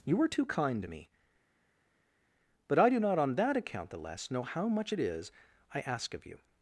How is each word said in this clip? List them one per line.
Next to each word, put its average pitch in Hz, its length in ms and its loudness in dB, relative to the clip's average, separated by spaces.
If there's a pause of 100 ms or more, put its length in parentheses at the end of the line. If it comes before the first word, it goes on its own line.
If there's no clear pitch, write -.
"You 156 140 2
were 311 100 4
too 285 180 0
kind 127 380 0
to 90 60 -6
me; 82 240 -12 (1600)
but 143 120 4
I 220 100 8
do 254 100 4
not 202 200 2
on 135 160 2
that 262 220 2
account 98 340 -6
the 95 60 -10
less 82 340 -10
know 127 120 -2
how 175 260 -4
much 214 260 0
it 202 60 -2
is 85 320 -2 (420)
I 147 80 -4
ask 123 320 -6
of - 120 -12
you." 87 140 -16 (240)